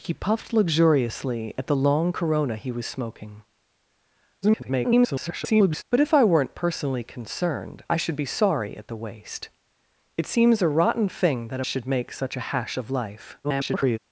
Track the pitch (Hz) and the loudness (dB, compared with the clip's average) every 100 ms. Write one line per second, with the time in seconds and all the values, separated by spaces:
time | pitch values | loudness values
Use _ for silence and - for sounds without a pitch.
0 | - 160 185 220 - 226 180 151 165 147 | -6 -4 -2 -2 0 2 2 4 6 6
1 | 117 - 135 120 110 - - 139 139 147 | 2 -2 -4 -4 -4 -6 -2 2 4 2
2 | 170 170 165 156 143 107 131 120 117 - | 0 0 0 0 0 -2 -4 -6 -6 -6
3 | 117 - 107 104 _ _ _ _ _ _ | -8 -8 -16 -16 _ _ _ _ _ _
4 | _ _ _ _ 208 220 - 131 247 240 | _ _ _ _ 2 2 0 -2 4 4
5 | 247 135 - - - 214 190 156 - 247 | 4 0 -6 -8 0 4 4 2 -2 0
6 | 302 302 220 165 131 - 175 - 143 127 | 4 4 6 4 2 -2 -4 -2 -4 -4
7 | 113 - 110 - 175 123 90 - - 170 | -6 -10 -10 -4 -2 -2 -6 -12 -2 -2
8 | - 147 139 - 202 143 107 - - 113 | -2 -4 -6 0 2 2 -2 -8 -10 -8
9 | 110 107 - - - _ _ _ _ _ | -8 -10 -14 -14 -16 _ _ _ _ _
10 | _ - 156 240 233 226 170 147 190 233 | _ -6 -2 4 4 4 2 2 2 2
11 | 202 - 175 127 113 127 131 135 123 131 | -2 2 0 0 -4 -6 -4 -4 -2 -2
12 | 120 - 131 131 - 135 117 - 113 131 | -2 -6 -6 -6 -4 -4 -4 -8 -4 -4
13 | 107 104 - - 147 139 - 190 135 113 | -4 -10 -18 -8 -2 -2 -2 0 0 0
14 | _ | _